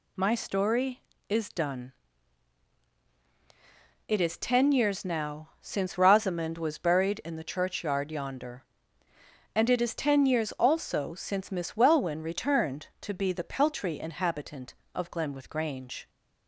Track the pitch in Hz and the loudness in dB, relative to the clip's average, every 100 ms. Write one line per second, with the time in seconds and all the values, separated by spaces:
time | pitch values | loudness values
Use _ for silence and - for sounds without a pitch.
0 | _ - 190 233 - 196 202 233 262 247 | _ -2 0 0 -2 0 2 2 0 -6
1 | _ _ _ 226 202 - 147 127 127 _ | _ _ _ -2 -2 -2 -2 -4 -10 _
2 | _ _ _ _ _ _ _ _ _ _ | _ _ _ _ _ _ _ _ _ _
3 | _ _ _ _ _ - - - _ _ | _ _ _ _ _ -20 -20 -20 _ _
4 | - 208 165 - - 247 285 269 214 190 | -2 0 0 -2 2 4 4 4 2 -2
5 | 185 160 151 151 151 _ - 208 185 - | -4 -4 -4 -8 -14 _ -6 -4 -2 4
6 | 185 208 202 170 160 165 160 151 170 180 | 8 8 4 -2 -4 -2 -4 0 2 4
7 | 190 202 - 160 160 - 180 - 160 139 | 2 -2 -6 -8 -6 -2 -2 -2 -2 -2
8 | 147 151 139 131 123 123 _ _ _ _ | -2 -6 -6 -8 -10 -12 _ _ _ _
9 | _ _ - _ _ - 226 247 233 - | _ _ -20 _ _ 0 2 2 2 0
10 | 294 294 269 247 214 - 254 320 - 160 | 2 4 4 2 0 2 2 2 0 -4
11 | 139 170 - 196 - 180 170 - 254 320 | -4 -8 -4 -6 -4 -6 -4 4 6 6
12 | 185 151 160 170 269 277 156 139 - _ | 2 -4 -6 -4 0 0 0 -4 -12 _
13 | - 185 190 180 - - 294 - 180 160 | -10 -2 -2 -2 -6 0 0 0 -4 -4
14 | 165 - 180 160 - 143 123 - _ - | -8 -2 -2 -2 -8 -12 -12 -16 _ -8
15 | 175 170 151 135 - 156 160 131 127 - | -6 -4 -4 -4 -6 -4 -4 -6 -10 -12
16 | - _ _ _ | -14 _ _ _